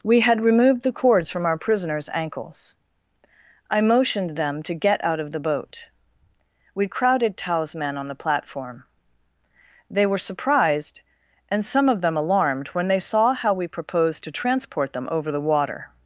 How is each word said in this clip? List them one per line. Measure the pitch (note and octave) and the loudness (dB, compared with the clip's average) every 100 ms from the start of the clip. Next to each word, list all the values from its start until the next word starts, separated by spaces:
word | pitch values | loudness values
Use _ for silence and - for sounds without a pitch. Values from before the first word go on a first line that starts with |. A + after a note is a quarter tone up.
We | G3+ A#3+ | 4 4
had | A3+ A3+ | 4 4
removed | A3+ A3+ B3+ B3 | 4 6 6 4
the | C4 | -2
cords | - B3+ G#3 D#3+ | 2 4 4 2
from | F3+ | -4
our | E3+ D#3+ | -2 -2
prisoners' | - G#3+ E3+ D3+ - | 0 -2 0 -6 -4
ankles. | E3 D#3+ C#3 A2 - - - _ _ _ _ _ _ _ _ _ | -6 -6 -8 -10 -8 -8 -10 _ _ _ _ _ _ _ _ _
I | G#3+ | 2
motioned | G#3+ A#3+ C4 G#3 F3+ | 4 4 4 0 -4
them | D3+ D3 D3 | -4 -4 -4
to | D#3 | -6
get | E3 G3+ G3+ | 0 0 2
out | E3+ D#3 | 0 -2
of | D3 | -4
the | D3+ | -6
boat. | D#3 C#3+ - - - _ _ _ _ _ _ _ _ | -2 -4 -6 -18 -20 _ _ _ _ _ _ _ _
We | F#3+ G3 | -4 -4
crowded | - B3+ B3+ A3+ F#3+ | 0 0 2 0 -2
Tao's | F3+ E3+ D#3 | -4 -2 -2
men | E3 C#3+ C#3+ | -4 -6 -6
on | C#3 | -10
the | C#3 | -6
platform. | D#3+ D3 - C#3+ B2+ B2 _ _ _ _ _ _ _ _ _ _ _ | -2 -2 -2 -12 -12 -16 _ _ _ _ _ _ _ _ _ _ _
They | F#3+ G3+ | 0 2
were | G3 - | 2 -2
surprised, | F#3+ C4 C#4+ E3+ D3 D3+ - _ _ _ _ _ | -4 2 4 4 2 -2 -10 _ _ _ _ _
and | G#3 | -4
some | G#3 C4+ C#4 | 0 2 4
of | G#3+ | 2
them | E3+ D#3+ | 0 0
alarmed, | D#3 G3 D#3 C3+ C#3 | 0 2 2 -2 -4
when | F3+ F#3 | -4 0
they | G3 | 0
saw | - G#3+ A3+ | 0 2 2
how | C4 A3 | 2 0
we | F#3+ F3 | 0 -4
proposed | - D#3+ F3 E3 D#3+ | -8 -4 0 0 -2
to | - | -10
transport | - B3 C4 - - C#3 | -6 -2 -2 -2 -4 -4
them | B2+ - | -4 -4
over | D#3+ D3+ | -4 -4
the | C#3+ | -4
water. | D3+ D3+ C#3+ - - _ | 0 0 0 -6 -14 _